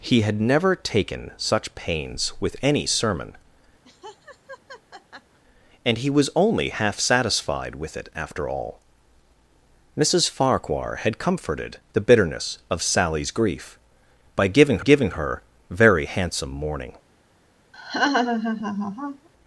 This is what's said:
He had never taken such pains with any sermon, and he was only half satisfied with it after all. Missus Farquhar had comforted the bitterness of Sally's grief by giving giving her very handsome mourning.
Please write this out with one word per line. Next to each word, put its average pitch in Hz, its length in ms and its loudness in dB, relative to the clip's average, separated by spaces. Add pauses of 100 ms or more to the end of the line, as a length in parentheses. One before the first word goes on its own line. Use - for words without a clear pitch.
He 120 180 4
had 107 200 0
never 156 340 2
taken 82 640 -2
such - 380 -2
pains 69 640 -6
with - 240 -2
any 131 240 0
sermon, 78 500 -2 (2500)
and 117 140 0
he 135 120 -2
was 143 240 2
only 156 360 2
half 104 280 -2
satisfied 73 760 -2
with 76 220 -10
it - 180 -12
after 76 320 -6
all. 64 320 -8 (1120)
Missus 151 360 2
Farquhar 73 760 -2
had 110 140 0
comforted 65 600 -4 (140)
the 107 80 0
bitterness 101 580 4 (120)
of 90 120 -2
Sally's 80 500 0
grief - 460 -2 (560)
by 98 140 2
giving 123 320 6
giving 135 320 4
her 69 320 -6 (260)
very 92 360 6
handsome 78 460 -4
mourning. 71 420 -6 (2500)